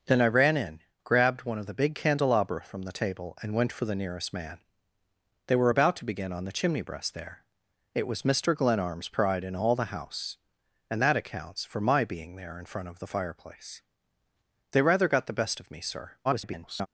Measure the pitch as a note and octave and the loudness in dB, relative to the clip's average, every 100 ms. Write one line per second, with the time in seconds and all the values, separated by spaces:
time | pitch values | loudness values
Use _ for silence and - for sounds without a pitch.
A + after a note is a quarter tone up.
0 | - B2+ A#2 A#2+ C#3+ D#3 F#2 D#2+ _ _ | 4 4 6 6 6 4 -2 -8 _ _
1 | - B2 B2 B2+ - A2 G2+ G#2 D3 D3+ | 2 4 4 2 -6 -6 -6 0 0 2
2 | D#3 C#3+ C3+ A2+ F#2+ E2 - G2 F#2 - | 0 2 4 4 2 -4 -6 -8 -8 -2
3 | G#2 F2+ F2+ - G#2+ G#2+ A#2+ - A2 G2 | -4 -2 -10 -8 -2 0 0 0 -2 -2
4 | F#2+ F2+ - F#2+ D#2+ - _ _ _ _ | -4 -6 -6 -8 -8 -14 _ _ _ _
5 | _ _ _ _ - B2+ B2 A2+ D#3 - | _ _ _ _ 0 4 6 6 4 2
6 | A#2 G2+ F#2+ F2+ F#2+ - F3+ C#3+ E2+ D2+ | -6 -4 -4 -4 -6 -2 0 0 -4 -8
7 | - E2+ E2 - _ _ _ _ _ B2 | -8 -10 -12 -16 _ _ _ _ _ -4
8 | A2+ A2+ - C3+ - D#3 B2+ A2 F2+ E2 | -2 -2 0 0 0 2 4 2 0 -4
9 | - - G2+ F#2+ F#2 F#2 A2 B2 G#2+ E2+ | -6 0 2 2 -2 0 2 2 0 -6
10 | - - - - _ _ _ _ _ A2 | -8 -10 -12 -14 _ _ _ _ _ 0
11 | C3 C3+ - F#2+ E2 - - G#2+ G#2+ C#3 | 2 2 -2 -10 -10 -14 -8 -2 2 2
12 | A2 E2+ E2 F#2 F2+ E2+ F2 G2+ F2+ F2 | 0 -6 -10 -12 -12 -12 -8 -8 -8 -10
13 | F#2 G2+ F2 D#2 - - - - _ _ | -6 -4 -4 -8 -16 -18 -18 -18 _ _
14 | _ _ _ _ _ _ _ C#3 D3 F#3 | _ _ _ _ _ _ _ 4 4 4
15 | F3+ C3+ - A2 A2 - - - - - | 4 2 0 -2 -2 -4 -10 -12 -10 -10
16 | - - C3+ B2+ G2 E2+ E2+ - F#2+ | -14 -4 -2 -2 -4 -10 -10 -8 -6